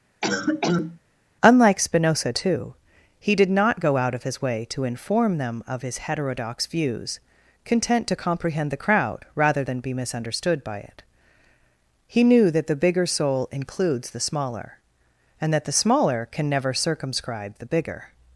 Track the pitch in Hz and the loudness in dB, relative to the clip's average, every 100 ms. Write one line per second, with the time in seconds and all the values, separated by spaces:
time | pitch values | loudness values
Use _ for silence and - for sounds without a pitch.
0 | _ _ - - - 311 - 175 160 - | _ _ -4 -2 -2 0 2 0 0 -10
1 | _ _ _ _ 214 247 226 190 - 170 | _ _ _ _ 6 8 6 4 0 2
2 | 160 151 127 117 190 135 113 - _ _ | 2 2 -2 -2 -2 -2 -4 -16 _ _
3 | _ _ - 196 185 196 214 - 156 135 | _ _ -2 2 4 4 2 2 0 2
4 | 127 120 139 - 131 113 117 - 131 120 | 0 -2 -6 -4 -4 -4 -6 -4 -4 -6
5 | - 214 226 165 123 117 - 127 131 - | -2 0 2 0 -4 -6 -6 -8 -6 -8
6 | - 151 139 123 120 120 - 165 143 110 | -6 -4 -4 -4 -8 -8 -6 -2 -2 -2
7 | - - _ _ _ _ - 233 - 240 | -8 -12 _ _ _ _ -2 0 2 0
8 | - 180 180 170 170 156 147 139 - 208 | 0 -4 -2 -2 -2 -2 -4 -4 0 0
9 | 120 - - - 151 143 131 127 131 127 | 0 -6 -10 0 2 2 -2 -4 -4 -6
10 | 123 123 117 - 180 160 - 104 - - | -6 -6 -6 -4 -2 -2 -4 -10 -12 -20
11 | _ _ _ _ _ _ _ _ _ _ | _ _ _ _ _ _ _ _ _ _
12 | _ 233 240 240 196 156 151 147 175 180 | _ 4 6 8 6 2 0 2 2 2
13 | 180 - 147 131 127 139 147 - 185 123 | -2 0 0 0 -2 -6 -8 -2 0 0
14 | - 120 - 151 135 110 - - _ _ | -4 -8 -6 -4 -4 -6 -12 -18 _ _
15 | _ _ _ _ 156 156 - 143 214 277 | _ _ _ _ 0 0 0 0 2 2
16 | 196 117 117 - 147 139 131 123 170 156 | 2 0 -4 -4 0 0 -2 -2 -4 -4
17 | 135 127 - 113 101 - 120 165 127 80 | -6 -6 -8 -8 -10 -12 -2 -2 -2 -12
18 | - _ _ | -16 _ _